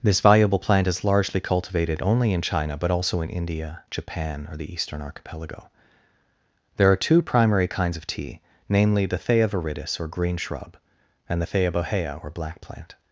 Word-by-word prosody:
This 100 -4 +4
valuable 105 -1 +7
plant 95 -1 +2
is 90 0 -1
largely 100 -1 +2
cultivated 90 -4 -2
only 110 +2 +2
in 90 - 0
China 75 -4 -2
but 85 +3 -1
also 90 0 0
in 80 - -4
India, 80 -2 -6
Japan, 75 -2 -6
or 75 - -10
the 75 +1 -9
Eastern 75 -3 -5
Archipelago. 80 +2 -12 1.1
There 95 -1 +7
are 95 - +6
two 160 - +5
primary 110 - +3
kinds 85 -2 -2
of 80 - -15
Tea, - - -7 0.3
namely 100 0 +3
the 90 -1 -2
Thea 115 +2 +3
viridis, 85 -7 -4
or 80 - -5
green 90 +2 -3
shrub, - - -8 0.5
and 85 0 -2
the - - 0
Thea 90 0 0
Bohea, 85 -4 -3
or 75 - -10
black 80 0 -9
plant. - - -15
90 Hz, 180 wpm, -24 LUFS, 80-100 Hz, 1.1 s, valuable